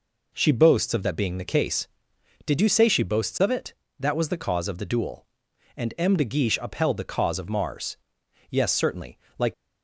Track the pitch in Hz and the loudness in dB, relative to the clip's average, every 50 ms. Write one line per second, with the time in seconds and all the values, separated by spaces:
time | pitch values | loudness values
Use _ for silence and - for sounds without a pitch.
0 | _ _ _ _ _ _ _ - - 156 131 113 156 165 139 107 - - - 107 | _ _ _ _ _ _ _ 0 2 2 6 8 8 8 8 6 2 0 -2 -2
1 | 95 98 82 - 101 90 90 92 90 - - 151 104 - - - - _ _ _ | -2 -2 -2 0 -2 -2 -2 -4 -6 0 0 0 0 0 -4 -6 -8 _ _ _
2 | _ _ _ _ _ _ _ _ - - 147 135 202 220 - - 226 233 - - | _ _ _ _ _ _ _ _ -2 -2 0 2 2 2 4 4 4 4 4 0
3 | 110 90 107 110 107 - - - 180 202 254 208 - - - _ _ _ _ _ | 0 0 0 0 -2 -2 0 0 0 0 0 -4 -6 -12 -20 _ _ _ _ _
4 | 131 143 131 156 165 151 175 165 - - 90 87 87 101 87 87 104 87 120 120 | -4 -2 0 -2 -2 -2 -4 -4 -2 -2 -2 0 -2 -4 -4 -6 -4 -2 -2 -2
5 | 98 71 60 - _ _ _ _ _ _ _ _ _ _ _ - 120 117 - - | -2 -2 -6 -12 _ _ _ _ _ _ _ _ _ _ _ -6 -6 -6 -2 0
6 | 170 190 202 160 143 107 120 151 135 - - - 120 117 - - 160 151 110 98 | 2 2 2 2 0 0 0 0 2 2 0 -2 -4 -10 -2 0 0 0 0 -2
7 | 95 - - - 104 85 82 95 87 92 107 104 92 69 55 50 - - - _ | -4 -4 -2 0 0 0 0 -2 -4 -4 -2 -2 -2 -2 -4 -8 -10 -12 -12 _
8 | _ _ _ _ _ _ _ _ _ _ 127 131 120 101 - - - 151 - 90 | _ _ _ _ _ _ _ _ _ _ -2 0 0 0 0 0 0 -2 -2 -4
9 | 78 62 - _ _ _ _ - 120 120 - _ _ _ _ _ | -10 -10 -14 _ _ _ _ -2 -2 -2 -2 _ _ _ _ _